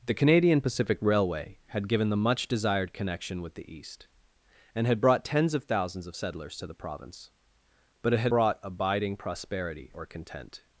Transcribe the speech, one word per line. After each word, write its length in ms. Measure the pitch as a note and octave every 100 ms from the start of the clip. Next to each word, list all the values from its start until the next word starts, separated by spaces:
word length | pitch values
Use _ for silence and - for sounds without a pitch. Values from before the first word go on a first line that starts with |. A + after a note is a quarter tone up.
| -
The 60 |
Canadian 460 | A2+ C#3 E3+ F3 D3+
Pacific 360 | C3+ - A#2+ G#2
Railway 600 | G#2 G#2 F#2 D#2 - - _
had 200 | G#2+ G2+
given 220 | A2+ G#2+
the 80 | G#2
much 300 | A2 B2+ -
desired 440 | A#2 G#2+ G2 F#2
connection 500 | - G2 F2 - F#2
with 100 | E2+
the 180 | - -
East 360 | D#2+ - - - _ _ _ _ _ _
and 140 | A2+ A#2
had 120 | A2+
brought 240 | B2+ B2
tens 300 | - D3 D#3+
of 120 | D3+
thousands 420 | - G#2+ F#2 F#2 F2
of 100 |
settlers 420 | - F#2+ D#2+ D2+ -
to 100 | F#2
the 60 |
province, 580 | - E2+ D2+ B1 - - _ _ _ _ _ _ _
but 120 | B2
it 80 | A2+
had 120 | A#2+
brought 320 | A#2+ A2 -
abiding 540 | G2 F2+ F#2+ G#2 G2+ G2
prosperity 760 | F#2+ F2+ - F#2+ F2 D2+ C2
or 140 | D#2+ D#2+
content. 560 | E2 E2 D2 B1 - _ _